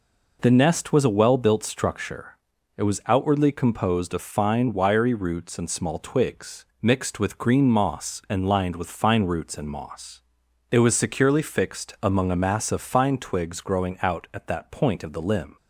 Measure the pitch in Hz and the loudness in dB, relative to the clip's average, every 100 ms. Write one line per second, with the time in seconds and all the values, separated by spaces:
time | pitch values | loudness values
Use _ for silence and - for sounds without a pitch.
0 | _ _ _ _ 123 123 147 170 - 151 | _ _ _ _ 4 6 6 2 2 2
1 | 135 101 110 127 110 107 - - 98 - | 4 4 4 4 4 2 -2 -4 -4 -4
2 | - - - _ _ _ _ - 104 98 | -10 -10 -14 _ _ _ _ -2 -2 -2
3 | - 123 147 143 147 - 123 110 101 90 | 2 2 2 2 2 2 -2 0 0 0
4 | 87 87 - - 104 113 123 95 95 107 | -2 -6 -4 -2 0 2 0 0 2 2
5 | 123 113 90 85 85 - 85 - 87 80 | 2 0 -2 -4 -8 -10 -8 -6 -6 -6
6 | - 135 101 - - - _ _ 113 135 | -4 0 -2 -4 -18 -18 _ _ 0 0
7 | - - 98 - 117 131 135 110 95 73 | -2 -4 -4 0 2 4 4 4 0 -4
8 | - - - 98 95 101 90 85 87 - | -12 -12 -6 -2 2 2 0 -6 -10 0
9 | 107 113 92 85 76 - 73 71 - - | 2 2 2 -2 -6 -10 -10 -10 -12 -16
10 | - - _ _ _ _ _ 123 120 110 | -20 -20 _ _ _ _ _ 4 4 2
11 | 113 - 135 147 147 - 95 - - - | -2 2 2 2 -2 -2 -2 -4 -14 -4
12 | 101 98 92 90 92 107 - 92 - 127 | 0 0 0 0 0 -2 -4 -6 0 0
13 | 135 131 - 92 85 87 - 92 90 92 | 2 -2 -4 -4 -4 -8 -4 -2 -2 -2
14 | 98 82 - - - 82 - - 143 92 | -2 -2 -8 -16 -8 -8 -8 -2 -2 -2
15 | - 90 85 107 69 _ | -8 -6 -2 -2 -4 _